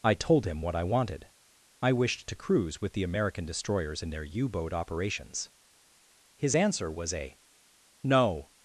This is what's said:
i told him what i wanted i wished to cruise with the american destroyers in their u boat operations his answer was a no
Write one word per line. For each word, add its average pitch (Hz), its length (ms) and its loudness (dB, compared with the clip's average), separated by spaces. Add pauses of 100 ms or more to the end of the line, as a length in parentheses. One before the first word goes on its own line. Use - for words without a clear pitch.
i 110 100 6
told 135 320 4
him 78 180 -2
what 85 140 -2
i 85 80 0
wanted 113 440 0 (540)
i 127 120 4
wished 123 340 0
to - 80 -8
cruise 107 460 0
with 101 120 -4
the 98 100 -2
american 92 420 -2
destroyers 80 580 -2
in 82 60 -4
their 78 140 -6
u 101 260 -4
boat 82 240 -4
operations - 760 -4 (840)
his 139 200 0
answer 160 360 2
was 85 240 -4
a 73 240 -8 (680)
no 123 460 2 (140)